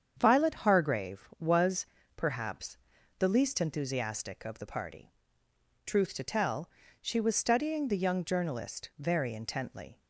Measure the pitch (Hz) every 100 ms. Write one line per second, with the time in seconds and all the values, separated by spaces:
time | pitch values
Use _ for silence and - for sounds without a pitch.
0 | _ - - 262 311 - 214 185 147 113
1 | 92 98 - - 160 170 185 185 - _
2 | _ - 160 120 110 - - - _ _
3 | _ _ 190 220 277 - 165 151 135 131
4 | 110 107 - 95 110 110 104 - 87 -
5 | - _ _ _ _ _ _ _ - 202
6 | 190 - - 220 165 117 - _ - _
7 | - 233 220 214 - 240 302 311 277 196
8 | 185 185 156 180 175 120 110 - - -
9 | 143 170 127 110 113 135 127 - 69 -